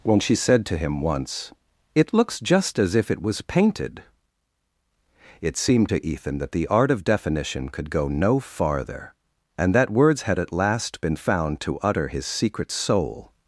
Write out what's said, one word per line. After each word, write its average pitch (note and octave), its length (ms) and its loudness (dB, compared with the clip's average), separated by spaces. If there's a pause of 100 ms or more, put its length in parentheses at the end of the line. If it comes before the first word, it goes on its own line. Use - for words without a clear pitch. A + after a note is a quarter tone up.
When G#2+ 160 4
she A2+ 160 2
said A#2+ 320 2
to F2+ 100 -2
him D2 240 -2
once: C#2+ 500 -4 (420)
"It D#3 200 2
looks A3+ 260 2
just F#3 400 0
as F#2+ 160 2
if A2+ 160 2
it - 100 -2
was G#2 200 -4
painted!" - 640 0 (1400)
it D#2+ 160 -2
seemed A#2 320 4
to E2 160 0
Ethan C#2+ 340 -4
that C#2 140 -6
the E2 160 0
art B2+ 220 2
of G2+ 140 -2
definition D#2 640 -2
could D2 220 -10
go D#2 180 0
no F#2+ 300 2
farther, C#2+ 760 -4 (420)
and F#2 180 2
that B2 160 4
words C#3+ 320 2
had F2+ 160 0
at F2 140 -4
last G2+ 480 -2
been D#2+ 160 0
found D#2+ 440 0
to D2 180 -4
utter G2 300 0
his C#2 180 -6
secret - 440 -4
soul.... D2 600 -2 (140)